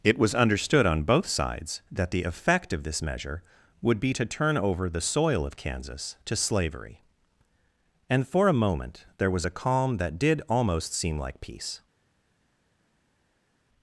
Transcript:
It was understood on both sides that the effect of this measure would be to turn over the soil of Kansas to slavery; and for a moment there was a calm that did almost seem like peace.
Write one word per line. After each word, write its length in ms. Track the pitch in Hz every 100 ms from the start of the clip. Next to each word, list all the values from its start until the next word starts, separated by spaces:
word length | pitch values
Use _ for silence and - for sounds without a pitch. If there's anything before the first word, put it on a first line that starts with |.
It 140 | 104 110
was 160 | 110
understood 540 | 117 117 101 - 151 101
on 160 | 78
both 240 | 76 139 -
sides 540 | - 64 60 82 - _
that 180 | - 90
the 140 | 90
effect 500 | 85 - - 180 -
of 100 | 82
this 200 | 73 76
measure 400 | 78 62 69 80 _ _ _ _
would 160 | 117 110
be 140 | 131
to 120 | 131
turn 320 | 110 - 156 151
over 320 | 98 87 92
the 120 | 85
soil 440 | - 147 160 110
of 120 | 69 -
Kansas 580 | - 65 64 64 - -
to 120 | - 113
slavery; 640 | - 104 82 60 53 - _ _ _ _ _ _ _ _ _ _ _
and 160 | 131
for 220 | 131 180 196
a 140 | 139
moment 460 | 104 78 62 - - -
there 140 | 95
was 140 | 92
a 60 | 87
calm 480 | - 127 131 131 110
that 220 | 87 82
did 240 | 151 156 -
almost 440 | 117 117 82 -
seem 240 | - 87 78
like 240 | 65 -
peace. 400 | - 55 - - _ _ _ _ _ _ _ _ _ _ _ _ _ _ _ _ _ _ _ _